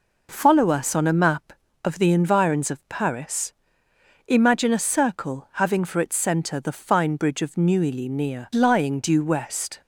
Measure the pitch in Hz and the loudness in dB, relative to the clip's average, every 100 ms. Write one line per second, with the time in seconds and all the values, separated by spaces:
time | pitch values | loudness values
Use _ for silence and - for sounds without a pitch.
0 | _ _ _ - 285 311 208 143 - 160 | _ _ _ 2 4 6 4 0 -2 0
1 | 156 165 175 147 _ - _ _ 180 170 | 2 4 2 0 _ -20 _ _ -8 0
2 | 180 175 170 202 180 151 143 143 _ - | 2 2 2 2 2 0 -4 -8 _ -6
3 | 202 120 147 - - _ _ _ _ _ | -4 -4 -8 -8 -8 _ _ _ _ _
4 | _ _ - 247 233 240 240 226 - - | _ _ -2 2 4 2 0 0 -2 0
5 | 262 - 151 135 - - 196 190 180 170 | 0 -2 -8 -10 -12 -4 0 0 -2 -2
6 | - - 190 165 165 143 143 - - 185 | -2 -2 -2 -2 -2 -6 -6 -10 0 2
7 | 156 151 156 143 156 - 170 185 156 127 | 2 0 -2 -2 -6 0 2 2 0 -4
8 | 127 135 143 127 120 233 247 233 139 139 | -6 -4 -4 -6 -6 0 2 2 0 -4
9 | 143 156 151 151 - - - - | 0 0 2 -4 -4 -10 -10 -12